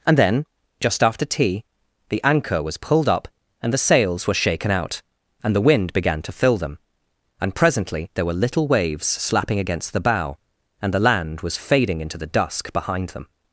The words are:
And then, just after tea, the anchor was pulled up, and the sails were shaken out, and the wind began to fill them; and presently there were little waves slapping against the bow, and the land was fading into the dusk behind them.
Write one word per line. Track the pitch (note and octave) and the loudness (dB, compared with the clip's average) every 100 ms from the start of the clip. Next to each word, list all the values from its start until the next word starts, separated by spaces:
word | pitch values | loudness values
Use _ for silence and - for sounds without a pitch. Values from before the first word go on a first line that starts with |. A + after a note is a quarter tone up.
And | - D3+ | 4 6
then, | F#2+ A#2+ D#3 _ _ _ | 6 2 -2 _ _ _
just | A#2 - | -2 2
after | A2+ - | 2 2
tea, | D3 - A2 G2 - _ _ _ _ | -6 0 0 0 -8 _ _ _ _
the | A2 | -2
anchor | C#3 D3+ - E2+ | 2 2 0 -4
was | D#2 - | -4 -8
pulled | - D#3 C3 | 0 2 2
up, | F2 - _ _ _ | 0 -2 _ _ _
and | A#2 | -2
the | C3+ | -2
sails | - D3 G2 F2 - | 4 4 4 0 -2
were | |
shaken | F#2+ G#2 E2 G2+ | 0 0 0 0
out, | F#2+ D#2+ - _ _ _ _ | 0 -2 -10 _ _ _ _
and | A2+ | -2
the | G2+ | 2
wind | A#2+ C#3 F2+ | 4 4 2
began | - F2+ D#2 | 0 0 -2
to | - | -6
fill | - C3 A2 | 0 2 2
them; | D2 D2 _ _ _ _ _ _ | -4 -10 _ _ _ _ _ _
and | G2 | -6
presently | - E3 B2 F#2 E2 E2+ | 2 2 2 -4 -6 -6
there | - | -4
were | E2+ | -2
little | E2+ A#2+ - D3 | 0 0 0 2
waves | B2 E2+ D2+ - | 2 2 -2 -6
slapping | - - G#2+ - G2+ | -6 0 0 0 -2
against | F2+ E2+ - | -2 -6 -4
the | - | -2
bow, | A#2+ G#2+ D2+ C#2+ _ _ _ _ | 0 0 -2 -8 _ _ _ _
and | G2 | -2
the | F#2+ | 2
land | A2+ G#2+ D#2+ D#2+ | 2 2 -2 -6
was | E2+ - | -6 -8
fading | - C#3 G#2+ E2 | 0 2 2 -2
into | D#2+ D#2+ | -6 -8
the | D#2 | -2
dusk | - E2 - - | -2 -2 -6 -6
behind | F2 - F#2 F#2 | -6 -4 -4 -4
them. | - C#2 _ _ | -8 -14 _ _